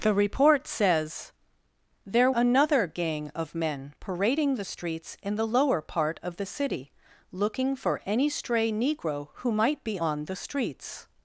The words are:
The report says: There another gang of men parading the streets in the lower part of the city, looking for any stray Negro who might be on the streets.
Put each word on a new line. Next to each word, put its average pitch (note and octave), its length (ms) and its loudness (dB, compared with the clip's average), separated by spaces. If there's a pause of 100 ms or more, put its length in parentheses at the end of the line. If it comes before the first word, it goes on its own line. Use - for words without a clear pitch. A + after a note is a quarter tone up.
The G#3+ 140 2
report C4+ 500 4
says: D#3+ 640 0 (760)
There A#3+ 280 4
another A#3+ 500 4
gang D#3 460 -4
of D#3+ 240 -6
men D3 440 -2
parading C4 540 0
the G#3+ 120 -2
streets - 580 -6
in G3+ 120 -2
the A3 120 0
lower A#3 340 2
part D#3+ 400 -2
of F3 160 -6
the G3+ 80 -4
city, F#3+ 460 -4 (400)
looking A3+ 440 0
for F3 300 -2
any B3 240 0
stray A3+ 420 0
Negro G#3+ 640 -2
who - 180 -2
might A3 320 0
be G#3 160 -4
on D3+ 280 0
the F#3 100 -6
streets. - 720 -6 (180)